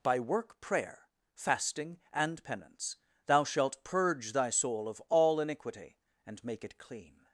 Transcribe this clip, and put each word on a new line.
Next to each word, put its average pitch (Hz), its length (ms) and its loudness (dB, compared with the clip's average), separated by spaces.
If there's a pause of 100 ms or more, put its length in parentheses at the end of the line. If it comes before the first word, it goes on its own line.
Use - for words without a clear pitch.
By 127 160 4
work 170 420 -4
prayer, - 460 -4 (280)
Fasting 151 640 -2 (120)
and 156 320 -2
penance, - 520 -10 (300)
thou 147 180 6
shalt 135 400 0
purge 160 480 0
thy 123 180 0
soul 110 380 -2
Of 107 220 -8
all 160 300 6
iniquity, 123 580 -8 (280)
and 104 180 -14
make 117 200 -6
it - 140 -14
clean." 90 560 -18